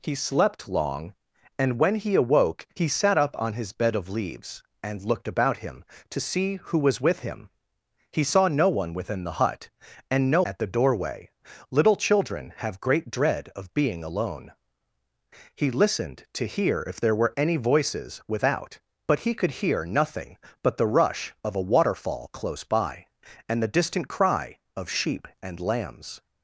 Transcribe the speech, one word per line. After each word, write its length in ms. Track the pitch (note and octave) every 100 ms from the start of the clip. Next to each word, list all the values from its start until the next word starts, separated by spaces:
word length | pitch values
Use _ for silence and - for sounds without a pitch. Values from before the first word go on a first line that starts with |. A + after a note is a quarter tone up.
"He 120 | -
slept 520 | C#3 - C#3 G#3 - -
long, 460 | F2+ D2 C#2+ E2 - _ _ _ -
and 180 | C3+ A#2+
when 160 | E3
he 220 | A3 G#3+
awoke 500 | F#3+ A#2+ C#3+ F2+ D#2+ -
he 140 | - D#3+
sat 320 | - G3+ F3
up 200 | D3 -
on 140 | A2+
his 180 | G#2+ G2+
bed 240 | - A#2
of 140 | G#2+ F2
leaves, 540 | G#2+ F#2 A#1+ - - _ _
and 220 | G#2 G#2
looked 240 | G#2 A#2 -
about 300 | G2 C3 A#2+
him 280 | F2+ C2 - - _
to 100 | C#3
see 360 | - F3+ F#3+
who 240 | G3 - E3
was 200 | C#3+ -
with 200 | C#3 F#3
him; 320 | A2 A1+ G#2 _ _ _ _ _ _
he 120 | -
saw 240 | C#3+ F#3+ F#3+
no 200 | C#3+ F#3
one 280 | - E2+
within 300 | E2+ F2+ G2
the 120 | F2 F2
hut, 320 | B2 - - _ - - _
and 220 | C3+ C3
no 100 | D#3
at 140 | F3+ G2
the 80 | G#2
doorway. 640 | A2 C3+ A2 D#2 A1 - _ - - -
"Little 240 | B2+ F3
children 600 | G3+ - G#3 - E2+ C#2 -
have 240 | A2+ F#2+
great 280 | B2+ D#3 -
dread 420 | B2 D3 F2 -
of 180 | - F#2+
being 300 | - C#3+ E2+
alone. 480 | D#2+ F2+ A2 D2 B1 _ _ _ _ _ _ _ _ - -
He 160 | - C#3+
listened 560 | A#2+ G#3 - E2 C2 -
to 140 | - G#2+
hear 360 | - F#3+ E2+
if 180 | D#2 -
there 140 | A2+
were 180 | G#2+ A#2 -
any 200 | D3+ E3
voices 640 | A#2 D3+ C#3 D#2+ B1 - -
without, 540 | G#2+ C3 C#3 - - _ _ -
but 140 | D3
he 120 | A#3
could 300 | A#3 E3 -
hear 240 | F#3+ G2 E2
nothing 520 | A2+ D#3 - C#2+ - - _
but 120 | - -
the 140 | A2
rush 460 | C3 D#3+ - - _
of 100 | A2
a 120 | F#2+ F#2
waterfall 640 | B2+ A2+ F#2+ F#2+ B1+ A#1+
close 320 | - F2+ C#2+
by, 420 | - A2 F2+ C2 - _ - - -
and 140 | A#2
the 60 | A2
distant 400 | E3+ E3+ F#3 -
cry 500 | - F#3+ G2+ C2 - _
of 160 | - F2+
sheep 380 | - E3+ A#2+ - _
and 180 | F#2 E2+
lambs. 640 | F2+ A#2 E2+ A1+ - - _ _